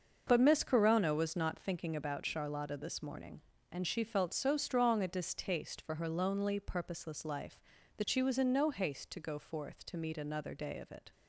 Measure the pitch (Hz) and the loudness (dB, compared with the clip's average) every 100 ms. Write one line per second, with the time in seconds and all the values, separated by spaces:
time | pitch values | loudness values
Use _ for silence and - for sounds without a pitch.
0 | _ _ - 240 262 311 - 240 208 226 | _ _ 4 6 8 6 4 4 6 6
1 | 170 151 160 175 160 - - 175 165 156 | 4 2 0 0 0 0 -4 -2 -2 -2
2 | 147 143 - 160 147 147 147 143 151 - | -2 -4 -4 -4 -2 -4 -4 -6 -6 -6
3 | 147 139 - 160 _ _ _ 180 180 233 | -8 -8 -10 -14 _ _ _ -4 -2 0
4 | 220 202 185 - 269 294 - 247 240 220 | 0 0 0 0 2 0 2 4 4 4
5 | 185 185 170 - - 170 - - - 156 | 0 -2 -4 -6 -2 -2 -2 -12 -6 -4
6 | 165 165 190 196 202 202 - 180 - 165 | -2 0 0 2 0 0 -2 -4 -4 -8
7 | - 151 156 143 139 - - - _ - | -8 -8 -6 -6 -6 -14 -20 -20 _ -6
8 | 208 262 262 247 254 262 302 - 175 135 | -2 2 2 2 2 4 2 0 -2 -4
9 | - 175 156 147 - 156 143 139 - 165 | -10 -8 -4 -6 -4 -6 -6 -10 -8 -4
10 | 160 156 147 151 143 143 143 139 - - | -4 -4 -4 -4 -4 -6 -6 -6 -8 -12
11 | - _ | -14 _